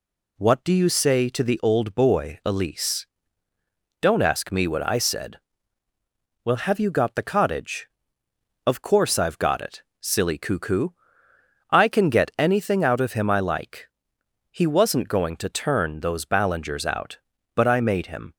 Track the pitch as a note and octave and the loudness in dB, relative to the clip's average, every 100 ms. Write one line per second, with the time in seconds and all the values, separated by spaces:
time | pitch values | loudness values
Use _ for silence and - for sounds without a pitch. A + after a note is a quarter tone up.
0 | _ _ _ _ G2+ B2+ - F#3 F3+ - | _ _ _ _ 0 2 2 2 2 2
1 | C#3+ C3 B2 - A#2+ A#2+ A2+ A2 G#2+ - | 2 2 0 -2 -2 0 2 2 0 2
2 | C3 F2 D2 - - G2 E2+ - - - | 2 2 -2 -8 -4 -2 -2 -4 -6 -6
3 | - _ _ _ _ _ _ _ _ _ | -10 _ _ _ _ _ _ _ _ _
4 | F3 A3 F2+ D2 - F#2 F2 D#2 D2 A#2 | 0 2 2 0 -2 -2 0 -2 -2 -2
5 | - - A1+ - _ _ _ _ _ _ | -2 -4 -10 -18 _ _ _ _ _ _
6 | _ _ _ _ A#2 A#2+ - G3+ G#3 D3 | _ _ _ _ -4 -2 -2 0 0 0
7 | A#2+ - - G3+ D3 C#2+ - - - _ | 0 -2 -2 0 0 -2 -8 -12 -14 _
8 | _ _ _ _ _ _ - C3 - G#3 | _ _ _ _ _ _ -2 -2 0 2
9 | E3 - E2+ - D2+ C2+ - - _ _ | 2 0 -2 0 -2 -2 -8 -16 _ _
10 | - - F2 D2+ - F#2 - F#2+ E3+ _ | -4 0 0 -2 -4 -4 0 -2 -2 _
11 | _ _ _ _ _ _ _ E3 G#3+ - | _ _ _ _ _ _ _ 4 4 4
12 | F3+ A2 F2 - D#3 G3+ - G3 D3 B2 | 4 4 2 0 0 0 0 0 2 2
13 | B2+ A2 G#2 G2+ F#2 D#2+ - - - _ | 0 0 0 0 0 -4 -6 -18 -20 _
14 | _ _ _ _ _ - E3+ D3+ A3+ C3+ | _ _ _ _ _ -2 2 4 2 2
15 | - G2+ E2+ E2 G2 - - C3 E2 D2+ | 0 0 -2 -4 -8 -6 -2 0 -2 -4
16 | E2+ E2+ - G2 G2+ E2+ D#2 D2 D#2+ C#2+ | -4 -4 -2 0 0 -2 -6 -6 -4 -4
17 | - - _ _ _ - A#2+ B2 A2+ F#2+ | -8 -18 _ _ _ 0 2 2 0 -2
18 | - C2 A1 | -4 -12 -14